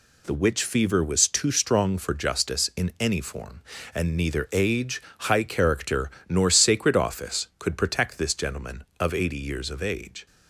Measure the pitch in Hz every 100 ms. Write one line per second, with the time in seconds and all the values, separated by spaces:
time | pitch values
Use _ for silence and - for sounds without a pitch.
0 | _ _ - 73 104 113 - 123 107 98
1 | 76 73 - - 147 - - 110 98 92
2 | - 73 71 - - 65 - - 90 -
3 | 113 92 - - 50 - - - - -
4 | 85 82 82 76 - 95 101 117 127 -
5 | - - - 107 113 - 85 73 - 67
6 | 67 - - 87 92 - - 110 151 107
7 | 62 - - - - _ 95 82 98 -
8 | 123 - 78 - 71 67 60 64 - _
9 | 85 - 87 71 69 64 - 73 98 65
10 | 50 - - _